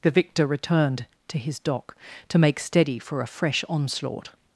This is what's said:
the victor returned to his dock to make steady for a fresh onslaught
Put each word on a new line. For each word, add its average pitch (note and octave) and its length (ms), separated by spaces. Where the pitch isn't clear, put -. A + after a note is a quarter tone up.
the E3 100
victor E3 360
returned C#3+ 580
to - 100
his C3 220
dock - 360
to - 80
make D3+ 220
steady C#3+ 400
for C#3+ 220
a A#2 60
fresh - 420
onslaught C#3+ 600